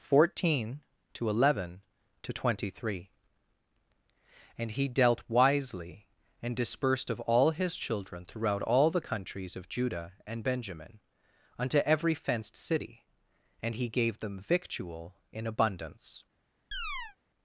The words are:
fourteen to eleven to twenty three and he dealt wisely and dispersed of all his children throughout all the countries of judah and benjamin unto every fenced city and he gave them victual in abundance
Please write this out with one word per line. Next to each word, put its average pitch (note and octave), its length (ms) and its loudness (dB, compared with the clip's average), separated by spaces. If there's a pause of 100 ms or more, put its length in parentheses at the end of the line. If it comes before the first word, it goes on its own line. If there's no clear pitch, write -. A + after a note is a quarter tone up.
fourteen C#3+ 800 2 (320)
to A2+ 160 -2
eleven G#2 540 0 (400)
to A#2 100 -6
twenty G#2+ 420 -2
three G2 360 -6 (1500)
and A2+ 140 -4
he C3+ 160 0
dealt B2 420 4
wisely A#2+ 800 2 (340)
and A#2 160 -2
dispersed B2+ 540 0
of A2 100 -2
all B2 300 6
his E3+ 240 -2
children F#2+ 500 -6
throughout G#2 380 0
all C3+ 260 4
the F3 120 0
countries F#2+ 580 -6
of F#2 120 -10
judah F#2 440 -2 (120)
and A2+ 200 -8
benjamin G2+ 560 -6 (580)
unto C3 200 2
every D#3+ 360 2
fenced - 400 -4
city - 520 -2 (540)
and A#2 140 -2
he A#2 140 -2
gave A#2 320 0
them G2+ 180 -6
victual F2+ 760 -4 (160)
in A2+ 140 -6
abundance G#2 760 -2 (1200)